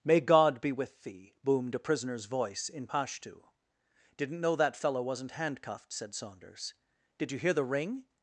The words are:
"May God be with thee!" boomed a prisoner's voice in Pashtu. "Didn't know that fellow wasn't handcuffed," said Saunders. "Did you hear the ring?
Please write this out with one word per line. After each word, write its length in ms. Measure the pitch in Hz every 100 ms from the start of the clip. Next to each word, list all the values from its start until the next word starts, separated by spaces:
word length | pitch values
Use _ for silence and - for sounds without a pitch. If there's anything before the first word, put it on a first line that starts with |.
"May 160 | 147 165
God 420 | 135 160 156 123
be 100 | 147
with 320 | 131 127 _
thee!" 300 | - 95 95 _
boomed 320 | 131 135 127
a 40 | 123
prisoner's 460 | - 143 127 120
voice 440 | 101 131 107 98 -
in 180 | 156
Pashtu. 580 | 123 147 131 - 110 - _ _ _ _ _ _ _ -
"Didn't 240 | 139 170
know 140 | 170
that 220 | 160 143 -
fellow 260 | 151 131
wasn't 300 | 123 127 131
handcuffed," 600 | 135 156 131 - 101 _
said 220 | - 107
Saunders. 600 | - 107 95 92 98 - - _ _ _ _
"Did 120 | 139
you 80 | 131
hear 140 | 165
the 120 | 151
ring? 400 | 127 139 165 262 - _